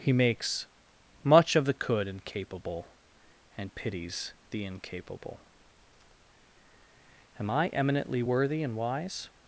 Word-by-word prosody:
He 135 - +3
makes 125 -3 +3 0.6
much 160 +4 +9
of 155 -3 +6
the 140 -1 +2
could 115 -6 0
and 95 0 -10
capable, 90 -3 -8 0.7
and 100 -1 -9
pities 85 -6 -6 0.2
the 105 -2 -5
incapable. 95 -2 -11 2.0
Am 105 +1 -3
I 160 +6 +3
eminently 140 -4 0
worthy 135 +6 +1
and 120 -7 -4
wise? 135 +11 -4
120 Hz, 115 wpm, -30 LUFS, 95-140 Hz, 2.0 s, much